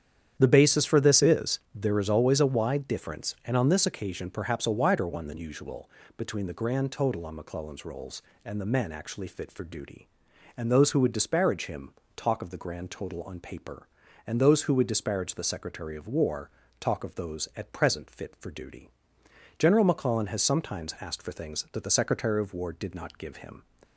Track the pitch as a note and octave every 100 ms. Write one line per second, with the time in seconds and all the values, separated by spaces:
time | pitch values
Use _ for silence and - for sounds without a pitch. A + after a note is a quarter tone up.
0 | _ _ _ _ C3 C#3 D3 D#3 - D3+
1 | C#3+ C#3 D3 C#3+ - - _ G#2+ G#2 G#2
2 | G2+ G#2+ B2 C#3 C#3 B2 A2+ C#3+ C3+ G#2+
3 | - D#2 - - - B2 C3 F#3+ - -
4 | G2+ F2+ F#2 A2 G#2 A#2 A#2+ G#2+ D#3 G3+
5 | F2+ E2 D2+ - D#2+ D2 C#2 B1 - -
6 | - - - G#2+ F#2+ - A2+ C3+ C#3 -
7 | C#3 G2 E2 D#2 - E2+ D#2 C#2 E2 C2+
8 | C2 - _ _ A#2 G#2 G2 A#2+ F#2 D#2
9 | - - F#2 - D#2 - E2+ E2 C#2 -
10 | - _ _ _ - - A#2 B2+ C#3+ C#3+
11 | B2 A2 - E3 F#3 F#2 - D2+ C#2 _
12 | _ - A#2 A2+ F2+ F2 F2 F2 F2+ -
13 | F#2 E2+ F#2+ F2+ - F#2 - C#2+ - _
14 | _ - - A#2 C3+ D3+ - C3 B2 A2
15 | - G2+ F#2 - F2 - F2+ - D#2+ D#2
16 | D2+ C#3 C#3 D2 C#2+ _ _ _ - G#2
17 | - - E2+ D#2+ - - - - C#3+ D2+
18 | - - D#2 _ - D2+ C2+ B1+ - _
19 | _ _ _ - - _ D#3+ G#3+ F#3+ D#3+
20 | C3 A2+ G#2 A2 - D3 - F#2+ D#2+ -
21 | F2+ - - - D#2+ D2+ - A2 G2+ -
22 | A#2 A#2 A#2 G#2+ G2+ F2+ F2 E2 F#2 F2
23 | D#2 - D#2 - - - _ _ _